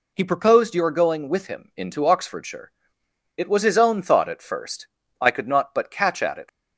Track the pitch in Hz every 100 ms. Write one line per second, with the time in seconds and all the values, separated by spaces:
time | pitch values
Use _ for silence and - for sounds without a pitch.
0 | _ - 185 175 220 233 226 175 165 156
1 | 170 160 139 190 - - _ - 185 147
2 | 147 180 - 85 - - - _ _ _
3 | _ _ _ - 175 202 214 202 233 214
4 | - 117 82 82 - 69 - - - _
5 | _ _ 123 - 117 139 - 127 - -
6 | 196 - 87 76 - _ _